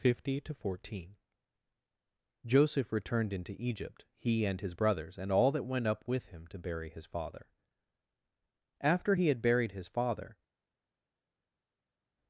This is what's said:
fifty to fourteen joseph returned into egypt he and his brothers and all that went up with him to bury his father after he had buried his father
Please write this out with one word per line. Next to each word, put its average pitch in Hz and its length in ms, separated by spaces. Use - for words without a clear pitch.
fifty 135 400
to 147 140
fourteen 95 600
joseph 131 480
returned 110 420
into 92 260
egypt - 460
he 113 300
and 95 140
his 92 140
brothers 101 460
and 95 120
all 110 220
that 127 140
went 127 220
up 107 200
with 127 200
him 82 200
to 101 100
bury 82 320
his 80 160
father - 440
after 180 360
he 180 120
had 131 160
buried 120 300
his 95 160
father 120 500